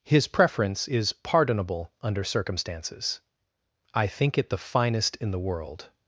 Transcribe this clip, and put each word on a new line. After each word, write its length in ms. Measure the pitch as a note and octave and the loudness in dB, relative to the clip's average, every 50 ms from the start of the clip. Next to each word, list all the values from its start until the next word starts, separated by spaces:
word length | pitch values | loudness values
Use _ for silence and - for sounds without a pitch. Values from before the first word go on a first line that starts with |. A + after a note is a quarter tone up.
| _ | _
His 240 | - C#3+ D3 - | 4 4 4 4
preference 600 | - - - F#3 D#3+ - - G#2+ G2 G2 - - | 4 4 4 4 4 4 0 0 0 0 -4 -4
is 280 | - C#3 A#2 G#2+ - | -2 0 0 0 -2
pardonable 760 | - _ _ - - E3 D#3 B2 A#2 G#2 F#2 F2+ F2+ E2+ E2 - _ _ | -4 _ _ 2 4 4 4 4 2 0 -2 -2 -4 -6 -6 -10 _ _
under 240 | - A2 G2 G2 F#2+ | -4 -2 -2 -2 -4
circumstances. 960 | - - A2+ F#2+ - F#2+ F2 - - E2+ E2+ - - - - - - - - _ _ _ _ _ _ _ _ _ _ _ _ _ _ | -2 -2 -2 -2 -2 -4 -6 -6 -6 -8 -8 -10 -12 -12 -8 -8 -8 -8 -8 _ _ _ _ _ _ _ _ _ _ _ _ _ _
"I 140 | - A2+ A2 | 0 0 0
think 320 | G2 - - C#3+ C#3+ - C#3+ | 0 0 0 0 2 2 0
it 100 | B2+ _ | 0 _
the 80 | - | -4
finest 600 | F#2 - - - B2+ A#2+ A#2+ A2+ A2 G2+ - - | -6 -6 0 2 2 2 4 2 0 -2 -2 -4
in 140 | - A#2 G#2 | -4 -6 -4
the 80 | F#2+ F2+ | -4 -2
world." 500 | F#2 F#2+ F2+ E2 D#2 - D2+ D#2 - - _ _ _ | -2 -2 -4 -4 -6 -10 -12 -14 -18 -20 _ _ _